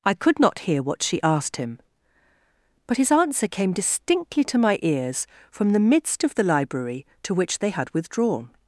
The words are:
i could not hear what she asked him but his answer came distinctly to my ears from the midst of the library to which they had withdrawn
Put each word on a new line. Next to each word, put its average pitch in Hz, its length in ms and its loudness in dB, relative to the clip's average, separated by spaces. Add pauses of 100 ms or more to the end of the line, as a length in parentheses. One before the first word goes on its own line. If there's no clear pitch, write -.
i 196 100 2
could 311 260 0
not - 200 4
hear 147 220 -2
what 139 220 -4
she - 180 -4
asked 160 360 0
him 117 220 -8 (1080)
but 247 100 -2
his 269 160 0
answer 302 360 2
came 190 260 -2
distinctly 294 720 -2
to - 120 -2
my 220 240 2
ears 131 460 -2 (240)
from 208 200 0
the 208 80 4
midst 233 440 2
of 302 120 -2
the 220 80 0
library 135 640 -2 (180)
to 190 120 -4
which 180 240 -2
they 202 120 -2
had 143 220 -6
withdrawn 165 580 -4 (160)